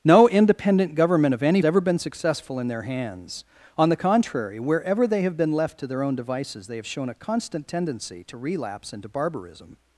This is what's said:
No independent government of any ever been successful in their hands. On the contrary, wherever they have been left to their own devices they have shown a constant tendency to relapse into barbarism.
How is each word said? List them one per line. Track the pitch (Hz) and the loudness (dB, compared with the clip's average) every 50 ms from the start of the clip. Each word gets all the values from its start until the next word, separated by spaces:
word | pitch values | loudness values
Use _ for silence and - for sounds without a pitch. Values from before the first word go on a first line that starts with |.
| _ | _
No | 156 170 214 233 | 8 10 10 10
independent | 233 190 202 214 208 202 - - 202 196 190 190 165 156 | 8 6 4 4 4 4 2 2 2 2 2 2 0 2
government | 151 165 170 180 160 147 139 131 | 0 2 2 4 2 2 2 0
of | 113 143 | 0 2
any | 151 175 196 165 | 2 2 4 2
ever | 156 165 196 | 4 2 2
been | 180 185 175 165 | 2 2 -2 -2
successful | - 151 - - - 165 147 - - - 135 127 | -4 -8 -10 -4 -4 -2 -4 -4 -8 -8 -8 -6
in | 123 123 | -4 -4
their | 117 113 | -6 -6
hands. | 110 127 131 127 127 110 92 92 87 85 - - - _ _ _ - - _ | -8 -6 -6 -6 -6 -8 -10 -12 -14 -14 -16 -16 -18 _ _ _ -20 -10 _
On | - 160 165 | 2 4 4
the | 170 | 4
contrary, | - - 180 208 233 220 - - 131 110 98 101 110 | 2 2 2 4 4 2 0 -4 -6 -6 -6 -8 -6
wherever | 117 143 160 165 - 185 196 220 247 | -2 -2 -2 0 0 -2 0 2 2
they | 220 214 202 | 2 2 0
have | 180 185 170 | 0 -2 0
been | 156 165 156 | 0 0 0
left | 151 156 160 151 - - | 0 0 -2 -4 -4 -10
to | 147 123 | -10 -6
their | 131 131 139 | -4 -2 -2
own | 139 135 | -2 -2
devices | 123 120 123 127 131 139 - - 110 95 104 | -4 -4 -6 -6 -6 -6 -8 -10 -14 -12 -10
they | 120 | -12
have | 113 104 | -10 -10
shown | - - 147 135 123 | -10 -8 -6 -8 -8
a | 113 | -8
constant | _ - - 220 233 - - - 160 143 | _ -6 -4 -4 -4 -4 -6 -10 -10 -8
tendency | - - 175 175 160 127 104 - - 92 87 92 | -6 -4 -4 -4 -4 -4 -8 -10 -12 -14 -16 -16
to | - - | -16 -14
relapse | 117 123 151 196 170 123 104 101 101 - - | -8 -6 -6 -4 -4 -6 -8 -10 -12 -14 -14
into | - 104 95 104 | -14 -14 -14 -8
barbarism. | - 135 147 175 160 117 90 85 80 - 87 87 - _ _ _ _ | -6 -4 -4 -4 -4 -8 -12 -12 -18 -20 -20 -20 -20 _ _ _ _